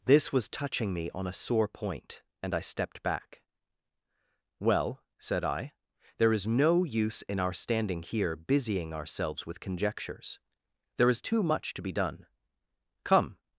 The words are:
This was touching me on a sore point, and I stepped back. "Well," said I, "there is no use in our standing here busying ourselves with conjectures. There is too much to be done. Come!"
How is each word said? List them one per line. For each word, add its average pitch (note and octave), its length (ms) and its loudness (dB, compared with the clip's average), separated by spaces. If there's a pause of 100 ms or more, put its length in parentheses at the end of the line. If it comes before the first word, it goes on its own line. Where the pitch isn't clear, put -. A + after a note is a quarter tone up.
This D3 280 6
was C3 160 0
touching A#2 440 -4
me E2 180 -2
on F#2 160 -4
a F#2 60 -4
sore A2 340 0
point, - 560 -6 (180)
and F#2 140 -2
I E2+ 40 0
stepped - 440 -4
back. - 400 -4 (1160)
"Well," G2+ 440 0 (140)
said F2+ 260 -2
I, D#2+ 300 -4 (440)
"there A2+ 140 6
is G#2 160 0
no D#3 360 4
use A2 400 0
in G2 160 -2
our F#2 120 0
standing G2 500 -2
here F2+ 340 -2
busying F#2+ 580 0
ourselves D#2 520 -4
with E2+ 140 -8
conjectures. - 800 -4 (560)
There B2 140 4
is A#2+ 120 2
too A3 220 0
much - 300 -2
to - 80 -10
be F#2 100 -4
done. F2+ 360 -4 (760)
Come!" A2+ 360 2 (200)